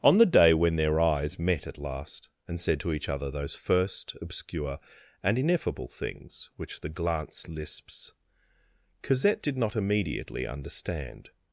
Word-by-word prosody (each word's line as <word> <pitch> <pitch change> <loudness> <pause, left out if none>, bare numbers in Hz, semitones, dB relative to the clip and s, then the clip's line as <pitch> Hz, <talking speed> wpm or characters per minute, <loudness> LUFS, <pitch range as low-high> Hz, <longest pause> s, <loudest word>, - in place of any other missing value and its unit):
On - - +8
the 230 - +10
day 85 - +8
when 80 0 +3
their 80 0 +3
eyes 75 -3 +2
met 85 -2 0
at - - -9
last, 70 0 -7 0.2
and 85 0 -4
said 80 -4 +2
to 80 +2 -2
each 75 0 -3
other 70 0 -2
those 70 0 -4
first, 90 +1 0
obscure, 75 -4 -5 0.4
and 100 +5 +3
ineffable 140 - 0
things - - -8
which - - -7
the 75 - -5
glance 80 -1 -2
lisps, 80 -2 -5 0.9
Cosette 135 +11 +3
did 145 -3 -1
not 115 -3 0
immediately 105 - -1
understand. 70 +1 -5
80 Hz, 150 wpm, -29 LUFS, 75-100 Hz, 0.9 s, the